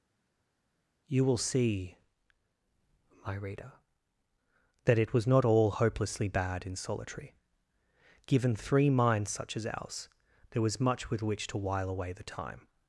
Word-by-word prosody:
You 130 0 +2
will 130 -3 +3
see, 100 -6 0 1.3
my 95 - -5
reader, 100 0 -10 1.1
that 125 -2 +6
it 110 -1 +1
was 120 -4 +2
not 130 0 +6
all 110 -2 +5
hopelessly 110 -1 0
bad 90 -1 -3
in 95 -1 -9
solitary. 95 - -8 0.9
Given 125 -4 +2
three 140 +7 +3
minds 120 -6 +3
such - - -5
as - - -6
ours, - - -7 0.4
there 115 - -1
was 110 -1 0
much 125 -1 0
with 115 -2 -3
which 105 -1 -2
to - - -5
while 95 -1 -3
away 90 -1 -6
the - - -17
time. - - -11
110 Hz, 140 wpm, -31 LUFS, 95-120 Hz, 1.3 s, that